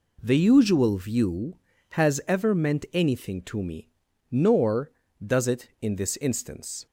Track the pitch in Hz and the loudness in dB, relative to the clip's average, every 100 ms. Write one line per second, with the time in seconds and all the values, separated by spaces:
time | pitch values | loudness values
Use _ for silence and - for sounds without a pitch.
0 | _ - 107 139 190 277 214 165 117 98 | _ -12 0 2 6 6 6 4 4 0
1 | 92 120 104 85 131 - _ _ _ - | -2 0 0 -2 -8 -12 _ _ _ 0
2 | 156 139 - 190 220 185 151 147 - 175 | 0 0 -4 -2 0 0 0 -2 -2 -2
3 | 165 120 - 95 - 110 90 80 - _ | 0 -2 -6 -10 -6 -6 -6 -8 -14 _
4 | _ _ _ 123 185 226 113 110 143 _ | _ _ _ 0 2 2 2 0 -4 _
5 | _ _ 104 127 120 123 - _ 110 98 | _ _ -2 -2 0 -4 -8 _ -6 -4
6 | 95 - 139 117 - - - - - | -6 -4 -4 -6 -8 -16 -14 -16 -16